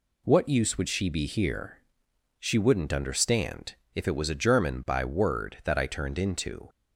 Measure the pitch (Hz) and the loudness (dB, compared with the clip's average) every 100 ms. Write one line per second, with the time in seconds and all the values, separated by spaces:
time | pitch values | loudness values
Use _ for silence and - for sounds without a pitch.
0 | _ _ - 160 - 131 110 - 87 - | _ _ 4 4 6 2 2 0 -2 -2
1 | 95 78 73 - 85 52 - - _ _ | -2 -2 -2 0 -2 -2 -10 -16 _ _
2 | _ _ _ _ - 117 104 107 76 71 | _ _ _ _ 0 2 4 2 0 -2
3 | 67 67 - 117 - 50 - - _ - | -2 -2 2 2 0 -8 -14 -18 _ -4
4 | 95 71 76 73 113 127 78 65 65 65 | -2 -2 -2 0 4 4 2 -2 -2 -2
5 | 65 76 101 60 52 - - - 67 - | -2 0 0 0 -6 -6 -2 0 -2 -4
6 | 69 71 98 87 - 50 - _ _ | -4 -2 -2 -2 -6 -10 -16 _ _